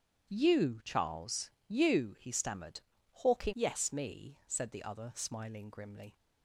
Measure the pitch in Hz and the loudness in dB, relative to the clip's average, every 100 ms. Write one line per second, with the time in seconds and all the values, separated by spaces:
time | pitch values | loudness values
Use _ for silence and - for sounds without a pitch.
0 | _ _ _ 202 320 330 147 110 - 117 | _ _ _ 4 6 8 4 0 0 0
1 | 80 80 101 - - _ _ 220 330 196 | 0 -4 -6 -6 -6 _ _ 2 6 6
2 | 110 - 127 - 131 98 78 - _ _ | 2 -8 -6 -4 -2 -4 -10 -14 _ _
3 | _ - 262 240 - 220 233 - - 143 | _ 0 2 4 0 0 -2 0 -4 -2
4 | 143 101 101 139 _ - 127 107 - 107 | -6 -8 -14 -18 _ -4 -4 -6 -8 -8
5 | 117 - - 113 110 110 104 104 104 104 | -10 -8 -8 -6 -8 -10 -12 -12 -12 -12
6 | 104 _ _ _ | -16 _ _ _